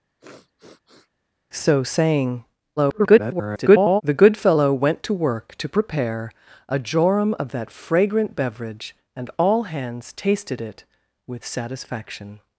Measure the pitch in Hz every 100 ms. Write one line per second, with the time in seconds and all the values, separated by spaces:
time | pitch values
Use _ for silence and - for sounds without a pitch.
0 | _ _ - - _ _ - - _ -
1 | _ _ _ _ _ - - 139 127 -
2 | 160 151 127 123 - _ _ - 143 170
3 | 202 226 214 190 104 104 - 196 196 196
4 | 151 139 202 214 202 160 143 135 143 170
5 | - 190 156 113 - - 143 202 214 151
6 | 120 113 113 _ _ - - 139 117 160
7 | 175 202 208 - 123 123 113 - - 170
8 | 202 214 214 - 131 113 113 110 - _
9 | _ - 123 - 180 220 202 156 123 120
10 | - - 196 202 - 120 113 - _ _
11 | _ _ - 120 - 131 117 127 - 117
12 | - - 104 104 _